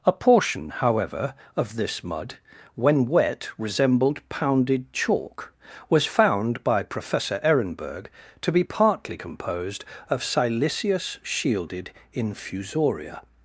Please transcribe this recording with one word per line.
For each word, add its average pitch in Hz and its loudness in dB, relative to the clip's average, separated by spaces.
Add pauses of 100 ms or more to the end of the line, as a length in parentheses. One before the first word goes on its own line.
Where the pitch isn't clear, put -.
A 190 4
portion, 190 4
however, 110 -2 (200)
of 110 -2
this 107 -4
mud, 80 -6 (400)
when 135 4
wet 139 0
resembled 127 2
pounded 131 0
chalk, - -2 (360)
was 156 4
found 117 2
by 107 2
Professor - -4
Ehrenberg 95 0 (340)
to - -2
be 180 4
partly 190 0
composed 90 -6 (260)
of 127 0
siliceous 143 -2
shielded 92 -4 (220)
infusoria. 104 -4 (220)